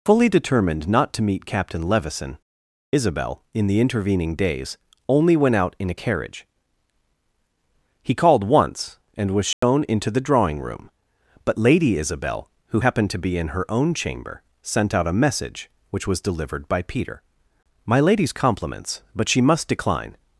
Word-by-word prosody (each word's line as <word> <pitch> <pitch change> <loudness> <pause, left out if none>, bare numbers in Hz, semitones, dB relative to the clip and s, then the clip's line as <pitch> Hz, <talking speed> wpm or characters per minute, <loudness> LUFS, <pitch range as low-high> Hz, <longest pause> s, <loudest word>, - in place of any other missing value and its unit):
Fully 230 +3 +6
determined 100 - +1
not 110 +4 +2
to - - -3
meet 100 -4 -1
Captain 85 - -4
Levison, 80 - -2 0.5
Isabel, - - -1
in 105 -2 0
the 100 +2 +2
intervening 100 -9 0
days, 65 -4 -3 0.3
only 160 +6 +5
went 135 -6 +4
out 90 -3 0
in 95 -2 -4
a 85 - -10
carriage. - - -5 1.5
He - - -1
called 150 -12 +5
once, - - +2 0.2
and 100 -2 -2
was 100 -1 +1
shown 125 +8 +2
into 110 -1 -1
the 130 +4 0
drawing 110 - +2
room; - - -11 0.6
but - - -1
Lady 150 - +5
Isabel, 75 - -5 0.2
who - - -1
happened 105 -3 +2
to 90 - -6
be 90 -2 -2
in 85 +1 -5
her 90 - -2
own 145 +9 +1
chamber, 60 - -7 0.2
sent 105 +1 -1
out 85 -4 +1
a 85 - -2
message, 140 +3 -1 0.2
which - - -5
was 95 -3 -1
delivered 80 -7 -6
by 90 - 0
Peter. 90 - -7 0.6
"My 125 +6 +4
lady's 185 - +3
compliments, - - -2
but - - -1
she 130 - +5
must 150 +5 +4
decline - - -3
105 Hz, 160 wpm, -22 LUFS, 90-130 Hz, 1.5 s, Fully